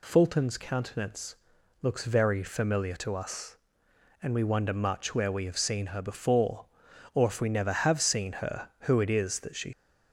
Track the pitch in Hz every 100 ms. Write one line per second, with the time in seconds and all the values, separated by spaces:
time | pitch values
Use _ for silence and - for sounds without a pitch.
0 | - 170 170 151 131 - - 131 123 -
1 | 104 - - - _ _ _ _ 127 -
2 | 117 113 110 98 90 - 107 101 95 85
3 | - 95 95 - - - _ _ _ _
4 | _ _ 143 120 107 107 104 101 101 95
5 | - 123 101 95 92 - - 104 95 101
6 | 95 - - 123 110 - - _ - -
7 | - 143 117 - 113 107 98 92 151 160
8 | - 113 95 - - - - _ - 123
9 | 104 110 95 - - - - - _ _
10 | _